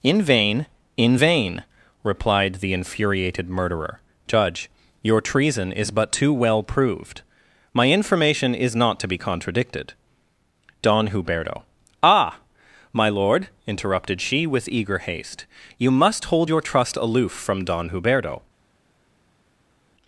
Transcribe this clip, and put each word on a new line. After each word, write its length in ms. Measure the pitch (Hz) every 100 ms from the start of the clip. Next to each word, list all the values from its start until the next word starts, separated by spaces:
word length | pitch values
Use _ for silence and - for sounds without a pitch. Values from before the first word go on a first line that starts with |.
In 180 | - 202
vain, 460 | 165 123 104 113 151 _ _ -
in 200 | 117
vain, 500 | 123 151 170 98 87 - _ _ _
replied 540 | 107 95 113 101 98 92
the 160 | 95
infuriated 760 | 92 92 - 104 98 92 - 87
murderer; 520 | 92 90 82 78 - _ _ -
judge 440 | 113 98 87 - _ _ _
your 180 | 110 110
treason 520 | - 135 151 117 92
is 180 | 101 107
but 240 | 107 110
too 200 | - 139
well 300 | 139 117 110
proved. 600 | 98 - 131 80 - - _ _ _ _ _
My 180 | 123 123
information 640 | 185 208 180 151 147 131
is 200 | 120 123
not 240 | 113 120 95
to 80 | 95
be 100 | 90
contradicted: 760 | - 85 - 95 127 95 - - _ _ _ _ _ _ _ _
Don 260 | 110 107 107
Huberto 560 | 98 87 85 80 - - _ _ _
Ah! 360 | 160 202 98 - _ _ _ - _ 113
my 140 | 107
lord, 380 | 101 98 147 190 _ -
interrupted 560 | 101 101 92 - 92
she 240 | - 135 165
with 240 | 131 -
eager 300 | 120 101 95
haste, 440 | - 82 - - - - - _
you 120 | 123
must 360 | 131 185 220 -
hold 240 | 165 165
your 140 | 160
trust 340 | - 135 123 -
aloof 360 | 113 117 104
from 320 | - - 95
Don 260 | 90 85 85
Huberto. 540 | 90 98 135 82 65 _ _ _ _ _ _ _ _ _ _ _ _ _ _ _ _